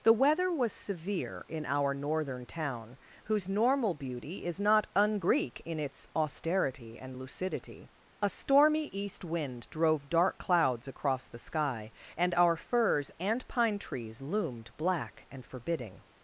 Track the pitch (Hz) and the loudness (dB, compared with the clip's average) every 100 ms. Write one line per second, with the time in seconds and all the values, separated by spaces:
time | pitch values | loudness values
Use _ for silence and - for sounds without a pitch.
0 | 220 220 269 311 370 330 233 - - 175 | 6 6 6 4 0 0 0 -2 -4 -4
1 | 165 196 120 92 - 160 143 143 143 139 | -2 -2 -2 -6 -6 -6 -2 0 2 0
2 | 143 156 143 127 123 170 151 120 110 123 | 0 -2 -2 -6 -6 -4 -4 -4 -10 -16
3 | - - - 214 190 196 240 277 233 156 | -20 -20 -2 -2 0 2 2 2 0 -2
4 | 131 123 135 196 175 165 202 214 - - | -4 -4 -6 -4 -4 0 2 2 2 0
5 | 208 208 175 277 139 - - 156 147 - | 2 2 2 2 0 -6 -6 -4 -4 -6
6 | - 160 151 - 160 190 147 127 113 117 | -4 -2 0 -2 0 0 0 -4 -12 -10
7 | 131 127 135 - 185 147 - 90 131 _ | -10 -8 -6 -4 -2 -2 -6 -14 -16 _
8 | _ _ 202 - - 277 302 311 302 196 | _ _ 0 0 4 6 6 4 -2 -4
9 | 202 - 165 170 143 123 - 156 160 156 | -4 -4 -2 -2 -2 -6 -8 2 2 2
10 | 139 165 175 - - 175 143 120 135 - | 2 2 2 0 0 4 4 0 -6 -2
11 | 143 131 - 120 - 156 147 117 110 - | 0 0 -4 -6 -4 0 0 -2 -8 -14
12 | - - 180 175 175 165 - 240 220 151 | -14 -2 0 4 4 2 0 2 4 2
13 | 143 - 190 247 - 247 233 202 - 135 | 0 -4 -2 -2 -2 0 0 0 -4 -6
14 | 113 113 135 214 165 120 113 - 170 170 | -6 -8 -4 -2 -2 -4 -12 -2 0 0
15 | 113 - - 135 - 127 143 160 110 101 | -4 -12 -14 -14 -10 -8 -4 -4 -4 -12
16 | - _ | -20 _